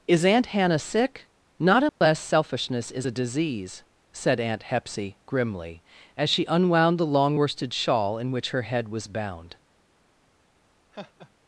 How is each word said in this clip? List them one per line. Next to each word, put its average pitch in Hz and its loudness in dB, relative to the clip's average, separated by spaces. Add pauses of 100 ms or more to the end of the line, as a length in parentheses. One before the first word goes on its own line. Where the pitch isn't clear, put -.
Is 175 4
Aunt 226 4
Hannah 180 2
sick?" - -2 (320)
"Not 196 6
unless 156 2
selfishness 135 -2
is 127 -8
a 131 -2
disease," 123 -4 (300)
said 131 0
Aunt 113 -4
Hepsy, 107 -4
grimly, 92 -4 (320)
as 147 -2
she 175 2
unwound 170 2
the 170 2
long 143 2
worsted 139 -2
shawl 113 0
in 127 -6
which 123 -4
her 131 -2
head 117 -4
was 107 -8
bound. 92 -10 (1900)